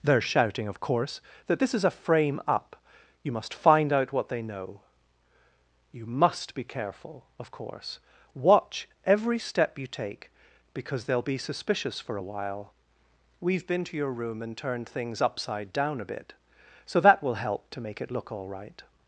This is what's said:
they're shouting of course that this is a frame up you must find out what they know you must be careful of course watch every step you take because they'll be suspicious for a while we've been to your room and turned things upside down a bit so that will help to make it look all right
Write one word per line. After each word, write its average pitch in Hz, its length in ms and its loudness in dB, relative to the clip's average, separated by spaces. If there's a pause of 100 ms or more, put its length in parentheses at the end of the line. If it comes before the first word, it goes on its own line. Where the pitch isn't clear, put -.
they're 135 180 6
shouting 110 460 2
of 101 120 -8
course 127 420 -2 (260)
that 170 140 2
this 262 160 0
is 196 100 0
a 175 60 6
frame 156 560 2
up - 300 0 (440)
you 147 120 -4
must 113 200 -6
find 156 380 6
out 135 220 2
what 127 160 -2
they 120 120 -4
know 101 380 -8 (1120)
you 117 160 -12
must 139 480 0
be 131 80 -6
careful 117 640 -10 (140)
of - 120 -14
course - 480 -12 (360)
watch 165 520 4 (200)
every 220 320 4
step - 400 0
you 135 80 -8
take - 440 -8 (440)
because 123 300 -6
they'll 123 180 2
be 135 160 -2
suspicious - 600 -4
for 107 180 -6
a 98 60 -4
while 101 500 -6 (680)
we've 175 240 0
been 180 200 -2
to 170 120 -8
your 147 140 0
room 117 320 -4
and 113 140 -8
turned 120 320 -4
things 120 340 -4
upside 104 500 -2
down 143 280 -2
a 101 40 -6
bit - 300 -10 (500)
so - 140 0
that 196 240 8
will 131 120 0
help 107 360 -4
to - 100 -10
make 110 200 -8
it - 100 -6
look 123 220 -6
all 98 160 -8
right 98 340 -14 (260)